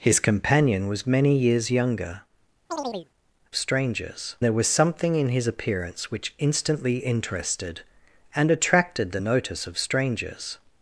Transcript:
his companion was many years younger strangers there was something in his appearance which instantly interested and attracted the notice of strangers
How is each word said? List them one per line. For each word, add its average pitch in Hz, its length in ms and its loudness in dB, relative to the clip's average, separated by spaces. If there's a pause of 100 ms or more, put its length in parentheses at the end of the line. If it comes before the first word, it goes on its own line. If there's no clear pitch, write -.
his - 180 4
companion 107 680 2
was 101 180 -4
many 139 320 4
years 117 320 2
younger 113 540 -2 (1300)
strangers - 880 -4
there 117 80 4
was 110 160 2
something 165 480 2
in 139 140 2
his 123 180 0
appearance 90 640 -4
which - 280 -8
instantly 143 580 0
interested 101 840 -4 (520)
and 151 160 4
attracted 160 600 2
the 98 80 -4
notice 107 480 -2
of 82 100 -8
strangers - 800 -4 (240)